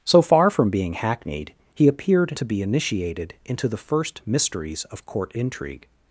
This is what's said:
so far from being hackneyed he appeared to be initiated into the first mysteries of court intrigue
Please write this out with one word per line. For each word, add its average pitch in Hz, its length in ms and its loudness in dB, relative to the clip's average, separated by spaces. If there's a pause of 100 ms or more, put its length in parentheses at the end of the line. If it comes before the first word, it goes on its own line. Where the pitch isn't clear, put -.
so 175 160 8
far 165 280 4
from 120 200 2
being 92 240 -2
hackneyed 76 600 -6 (200)
he 151 140 4
appeared 170 500 2
to 131 80 -4
be 104 180 -2
initiated 90 720 -4 (100)
into 123 240 -4
the 107 80 -4
first - 480 -4
mysteries 85 600 -4
of - 200 -16
court 95 280 -6
intrigue 117 540 -8 (240)